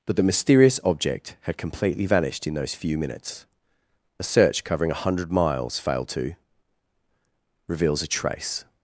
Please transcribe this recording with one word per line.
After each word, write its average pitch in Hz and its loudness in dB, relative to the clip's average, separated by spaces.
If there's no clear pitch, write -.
But 98 -2
the 98 2
mysterious 131 6
object 73 -2
had - -6
completely 95 -4
vanished 90 0
in 78 -4
those 69 -4
few 78 -4
minutes. - -8
A - -6
search - 4
covering 80 0
a 73 -4
hundred 90 -2
miles 71 0
failed 64 -4
to 67 -6
reveals 78 0
a 78 -8
trace. - -6